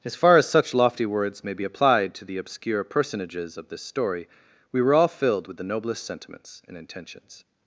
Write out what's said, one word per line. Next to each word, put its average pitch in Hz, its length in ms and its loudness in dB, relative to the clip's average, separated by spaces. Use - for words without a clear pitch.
As 123 120 -10
far 175 220 8
as 147 120 4
such - 240 2
lofty 123 320 2
words 101 380 -4
may 101 100 -8
be 98 120 -6
applied 101 520 2
to 101 100 -16
the 95 120 -8
obscure 104 460 -6
personages 87 760 -6
of 80 100 -16
this 85 140 -12
story 92 460 -6
we 127 100 0
were 135 120 4
all 165 140 4
filled 104 400 -2
with 90 120 -12
the 92 60 -10
noblest 107 420 -6
sentiments - 640 -16
and 90 80 -16
intentions. - 720 -18